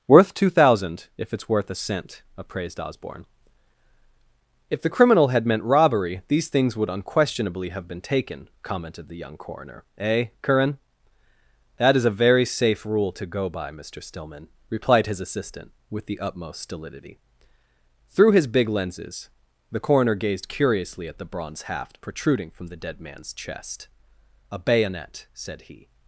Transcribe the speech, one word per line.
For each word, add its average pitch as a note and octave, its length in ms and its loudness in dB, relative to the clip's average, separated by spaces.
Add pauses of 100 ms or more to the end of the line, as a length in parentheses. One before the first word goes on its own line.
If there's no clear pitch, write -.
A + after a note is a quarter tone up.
"Worth E3+ 260 10
two G3 160 2
thousand G#2+ 580 4 (100)
if - 160 -6
it's - 160 -10
worth G#2 200 0
a F#2+ 60 -6
cent," - 460 -8 (140)
appraised F2+ 440 -10
Osborne. - 480 -12 (1400)
"If - 120 -4
the G3 80 -2
criminal G3 400 6
had B2 160 2
meant A2 180 0
robbery A2+ 640 2
these D#3 200 0
things C3 280 0
would G#2+ 140 -2
unquestionably F#2+ 800 -2
have F2+ 180 -10
been F2 140 -10
taken," B2 480 -4 (140)
commented E2 460 -8
the E2+ 80 -14
young D2+ 200 -14
coroner. C2+ 480 -16 (120)
"Eh, A2+ 300 -2 (140)
Curran?" C3+ 380 2 (1000)
"That C3+ 180 6
is A#2+ 80 2
a G#2 160 2
very B2 240 6
safe A2 400 0
rule G#2+ 280 0
to G2 140 -10
go F#2+ 220 -4
by, D#2+ 240 -8
Mister - 280 -16
Stillman," D#2 480 -14 (200)
replied A2+ 380 4
his F#2+ 140 -4
assistant, - 520 -10 (180)
with G#2+ 140 -8
the G#2 160 -8
utmost F2+ 400 -10
stolidity. D#2 580 -14 (880)
Through A3 220 6
his F3+ 160 4
big A#2 220 2
lenses - 600 -6 (400)
the - 120 -6
coroner B2 340 4
gazed G2+ 340 -4
curiously F#2+ 600 -2
at - 100 -16
the F#2 60 -10
bronze D#2+ 380 -10
haft - 380 -10
protruding G#2 500 -2
from F2 180 -14
the F2 80 -14
dead D#2+ 240 -10
man's D2+ 320 -16
chest. - 560 -14 (600)
"A G2+ 100 -10
bayonet," G2 760 -2
said - 300 -14
he - 260 -20 (180)